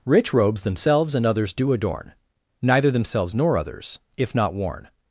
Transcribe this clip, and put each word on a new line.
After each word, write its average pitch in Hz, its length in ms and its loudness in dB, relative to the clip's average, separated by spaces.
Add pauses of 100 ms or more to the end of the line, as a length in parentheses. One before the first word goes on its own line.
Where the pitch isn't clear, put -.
Rich 180 280 2
robes 110 280 2
themselves 147 540 0
and 117 100 0
others 110 280 0
do 135 200 0
adorn; 101 400 -6 (480)
Neither 135 300 4
themselves 107 440 -2
nor 139 220 0
others, - 420 -8 (180)
if - 180 -4
not 101 180 0
worn. 95 340 -6 (220)